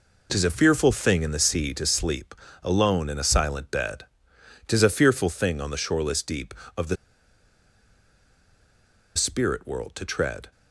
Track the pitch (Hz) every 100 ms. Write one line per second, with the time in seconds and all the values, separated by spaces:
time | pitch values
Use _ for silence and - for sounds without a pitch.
0 | _ _ _ 107 90 - 160 147 143 -
1 | 117 90 78 76 - 85 71 67 73 -
2 | 85 67 - - - - - 95 104 92
3 | 73 71 69 - 76 69 69 71 57 -
4 | - _ _ _ - - - 113 107 -
5 | 143 127 90 - 95 76 71 71 - 82
6 | 76 69 - 76 - - - - 78 90
7 | _ _ _ _ _ _ _ _ _ _
8 | _ _ _ _ _ _ _ _ _ _
9 | _ - - 131 110 64 - 65 - -
10 | - - 73 52 - _ _